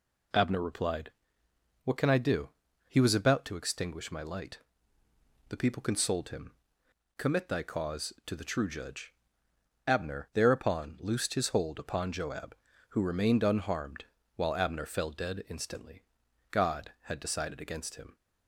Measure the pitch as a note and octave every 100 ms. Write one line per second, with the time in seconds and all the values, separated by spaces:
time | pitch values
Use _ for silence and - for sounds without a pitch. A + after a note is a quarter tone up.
0 | _ _ _ G2+ F#2+ F#2+ F2 - E2+ E2
1 | D#2 _ _ _ _ _ _ _ - B2+
2 | C#3+ C3+ C3 F#2 - _ _ _ _ C3
3 | B2 G#2+ A2+ C#3 - F2+ - - F2+ D#2+
4 | - D#2 D#2 F#2 D#2 - _ _ _ _
5 | _ _ _ _ _ - B2 - - G#2
6 | - F2+ D#2+ - - _ _ _ _ _
7 | _ - C3+ F3 - E2+ - - D#2 D2+
8 | - - - E2 D#2+ - G2 D2 C2+ -
9 | - _ _ _ _ _ _ _ - C3
10 | D#2+ C#2 - G#2+ A#2 C3 - E2 D2+ D#2+
11 | F#2+ A#2+ - C3+ B2+ G#2 D#2+ D2+ - F2+
12 | F#2 F2 D#2 C#2 - - _ _ _ A2+
13 | F2+ F2 G#2+ A#2 G#2 G#2 G2 E2 C#2 C2+
14 | - _ _ - E2 D2+ F2 D#2+ - -
15 | D#2+ D2+ F2 F#2+ - D#2 - - C#2 C#2
16 | _ _ _ _ _ G#2+ F2 D2+ - -
17 | - D2+ - - D#2 - - D#2+ - -
18 | - _ _ _